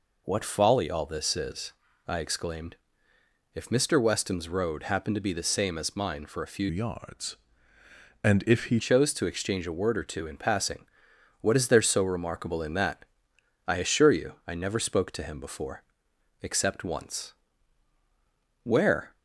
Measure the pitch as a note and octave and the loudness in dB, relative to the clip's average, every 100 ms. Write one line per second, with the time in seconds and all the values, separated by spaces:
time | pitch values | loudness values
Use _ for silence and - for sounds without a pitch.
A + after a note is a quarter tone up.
0 | _ _ - F#2+ - - G2+ B2+ D#2+ E2+ | _ _ -4 -4 -2 4 6 6 2 -4
1 | D#2 D#2 - F2 C2+ - - _ _ _ | -4 -4 -4 -4 -4 -8 -14 _ _ _
2 | - E2+ D2+ - F2 D#2+ E2 - _ _ | -6 -6 -4 -6 -6 -6 -10 -14 _ _
3 | _ _ _ _ _ - - A#2 - B2+ | _ _ _ _ _ -14 -2 -2 2 2
4 | A2 G#2 - F2+ D#2+ F#2 F2 D2 - G2 | 4 0 -2 -4 -2 -2 -2 -4 -2 -2
5 | - G#2 G2 E2 - - G2 D#2+ D#2 G2+ | 0 -2 -2 -2 -2 0 0 -2 -6 -4
6 | G2+ D2 D2+ F2 D#2 - G2 E2+ A#2 - | -4 -6 -8 -8 -8 -4 -2 -2 -4 -8
7 | - - - - _ _ _ _ - - | -14 -12 -12 -12 _ _ _ _ -20 -20
8 | - _ G#2+ G2+ A2 A#2+ - A2+ - B2+ | -20 _ 4 4 6 2 4 0 4 4
9 | D3 - F2+ - - F#2+ E2+ E2 G#2+ G#2+ | 4 0 -4 -4 -4 -2 -4 -2 -2 -2
10 | D#2+ - E2 D2+ - G2 - - - _ | -6 -8 -8 -4 -2 0 -2 -8 -14 _
11 | _ _ _ _ G#2 C3 B2 A#2+ - - | _ _ _ _ 2 4 6 6 6 2
12 | F#2+ F2+ E2+ E2+ E2+ E2 D#2 F2 F#2 - | 2 -2 -4 -6 -4 -4 -2 0 0 -2
13 | - _ _ _ _ _ - F2+ F2+ - | -18 _ _ _ _ _ -2 -2 0 6
14 | D3+ F2 C#2+ - - E2+ F#2+ A2+ - G2+ | 6 6 -2 -12 -10 -6 -2 -2 0 0
15 | F#2 - D#2 D2 - - C#2 - _ _ | 0 -6 -10 -10 -12 -8 -8 -8 _ _
16 | _ _ _ _ - - G2 - F#2 D2 | _ _ _ _ -4 0 0 -2 -6 -6
17 | - - - _ _ _ _ _ _ _ | -6 -10 -10 _ _ _ _ _ _ _
18 | _ _ _ _ _ _ A#2+ A#2+ G3 E2 | _ _ _ _ _ _ 2 4 4 2
19 | - _ | -2 _